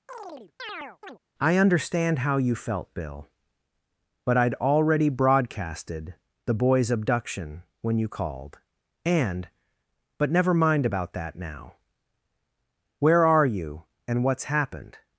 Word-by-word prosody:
"I 160 +6 +3
understand 170 -4 +2
how 135 +1 0
you 125 -2 +1
felt, - - -7
Bill. 75 -3 -10 1.0
But 125 0 +3
I'd 120 -1 +2
already 155 +2 +2
broadcasted 100 - -1 0.3
the 120 - 0
boy's 125 +1 +2
abduction 105 - -3 0.2
when 115 0 -1
you 110 -1 -2
called, 70 -6 -9 0.5
and, 120 - 0 0.7
but 150 0 0
never 180 +1 +3
mind 155 -5 +3
about 95 -6 -3
that 80 -3 -8
now. 75 -5 -12 1.2
Where 165 +3 +5
are 160 -2 +6
you, 80 - -5 0.2
and 120 0 -1
what's 130 0 -1
happened?" 150 -1 -4
125 Hz, 115 wpm, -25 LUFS, 90-150 Hz, 1.2 s, are